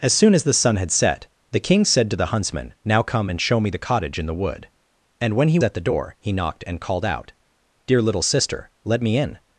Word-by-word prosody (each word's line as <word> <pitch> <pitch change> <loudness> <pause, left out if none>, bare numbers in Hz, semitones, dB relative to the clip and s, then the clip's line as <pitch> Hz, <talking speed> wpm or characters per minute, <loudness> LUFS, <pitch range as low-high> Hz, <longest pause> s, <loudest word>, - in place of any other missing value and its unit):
As 130 -5 +4
soon 210 - +7
as 170 - +4
the 140 - +1
sun 115 -1 +4
had 95 -3 -4
set, - - +2 0.2
the - - 0
King 200 +3 +3
said 125 - +4
to - - -2
the 90 -1 -1
huntsman, 85 - -4
"Now 110 +1 +3
come 110 -6 -2
and 85 -2 -5
show 115 +8 +2
me 105 -1 0
the 90 - -6
cottage - - -3
in 85 - -5
the 80 - -5
wood;" 95 +4 -6 0.5
and 115 -3 -1
when 145 +4 +4
he 170 +2 +4
at 105 - +1
the - - -7
door, - - -3
he 105 - -5
knocked 90 -5 -4
and 85 -1 -7
called - - -4
out, - - -4 0.6
"Dear 130 -1 +4
little 110 -6 0
sister, - - 0 0.2
let 115 +3 0
me 110 -1 +1
in." - - -3
110 Hz, 250 wpm, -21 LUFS, 90-125 Hz, 0.6 s, soon